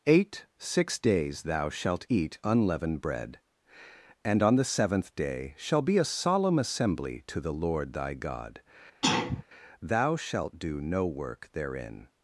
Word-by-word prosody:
Eight 175 +6 +5
Six 180 -1 +1
days 75 - +1
thou 80 -2 -1
shalt 90 +2 -3
eat 80 - 0
unleavened 85 -8 +2
bread; - - -5 0.8
and 105 +1 +3
on 110 +5 +7
the 135 - +4
seventh 100 -6 +1
day 65 +1 -4
shall 155 -2 +2
be 190 +8 +3
a 170 - +6
solemn 185 +1 +3
assembly 65 - -1
to - - -5
the 80 - -4
LORD 75 -4 -2
thy 70 0 -4
God; 65 - -8 1.2
thou 130 +8 +2
shalt 160 - -4
do 75 -3 -5
no 90 +6 -1
work 85 - -7
therein. 65 -2 -7
90 Hz, 140 wpm, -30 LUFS, -, 1.2 s, on